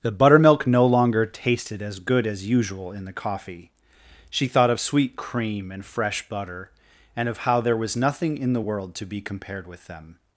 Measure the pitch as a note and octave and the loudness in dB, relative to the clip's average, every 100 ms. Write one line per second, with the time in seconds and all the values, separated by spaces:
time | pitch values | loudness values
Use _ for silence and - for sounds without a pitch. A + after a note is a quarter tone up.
0 | A2+ G2 C3+ D3+ D#3 D3+ - B2 B2 B2 | -6 4 8 10 8 6 4 4 6 6
1 | A#2+ A2 A2 - B2+ A#2+ - G#2 G#2 F#2+ | 4 2 -2 -2 -2 -2 -4 -10 -10 -8
2 | F2+ B2+ A2 G2+ G2 B2 G#2 F#2+ F#2 G2+ | 0 0 0 -6 0 0 0 -6 -12 -12
3 | F#2+ - G#2+ G2 - F2 E2+ _ _ _ | -12 -8 -6 -6 -10 -16 -18 _ _ _
4 | - - - - C3 C3+ A#2+ A#2 - C#3+ | -20 -20 -10 -4 0 4 4 2 0 0
5 | C3 - - B2 A2 G#2 F#2 F#2+ G2 - | 0 -4 -8 -6 -4 -6 -8 -12 -10 -4
6 | G#2+ - - G#2 F#2 F2+ F#2+ _ _ _ | -4 -6 -8 -8 -8 -12 -16 _ _ _
7 | _ - A#2+ A#2+ - A#2+ A#2 A2+ A2 A#2+ | _ -6 -4 -2 0 2 2 0 -2 0
8 | C3 C#3+ E3 D3 B2+ A#2+ G#2+ G#2 F#2+ - | -2 0 -4 -2 -2 -2 -2 -6 -8 -12
9 | G2 G2+ G2 G2 - G2 F2+ E2+ - E2 | -10 -10 -8 -12 -10 -12 -12 -18 -16 -18
10 | D#2+ E2 _ | -18 -20 _